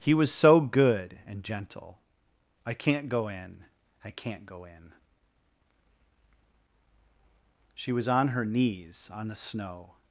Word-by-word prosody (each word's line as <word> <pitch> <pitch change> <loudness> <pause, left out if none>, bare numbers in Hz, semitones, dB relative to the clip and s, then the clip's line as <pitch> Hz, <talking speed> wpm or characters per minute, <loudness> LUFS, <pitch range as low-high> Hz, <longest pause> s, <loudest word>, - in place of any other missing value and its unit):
He 150 - +4
was 155 -3 +3
so 155 +1 +9
good 120 - +2
and 100 -2 -12
gentle. 100 -1 -11 0.7
I 115 - -5
can't 145 +2 -1
go 120 -4 -2
in 95 0 -14 0.4
I - - -13
can't - - -11
go 90 -1 -17
in." 85 -1 -24 2.8
She - - -7
was 120 0 -2
on 130 +2 +3
her 125 -2 -2
knees 105 -7 -3
on 110 +1 -9
the 110 - -10
snow. 90 -5 -10
110 Hz, 130 wpm, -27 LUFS, 95-125 Hz, 2.8 s, so